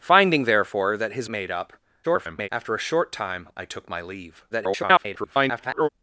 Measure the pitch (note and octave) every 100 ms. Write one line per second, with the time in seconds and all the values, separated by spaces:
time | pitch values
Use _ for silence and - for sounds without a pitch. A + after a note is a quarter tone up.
0 | - F#3 F#3+ D#3 A#2 G#2+ F#2+ G#2 F#2+ G#2+
1 | A2 C3 A2+ A2 F#2 F2+ F#2+ - _ _
2 | E3 F3 E2 E2 G2+ A#2 - G#2+ - D#3+
3 | F3+ - G2 F2+ F2+ - F#2 G#2 - F2
4 | F2 G2 E2+ - _ A2+ G2+ G2+ - F#3
5 | G#2 F#2+ - C#3 C3+ A#2+ C3 C3+ D#3 _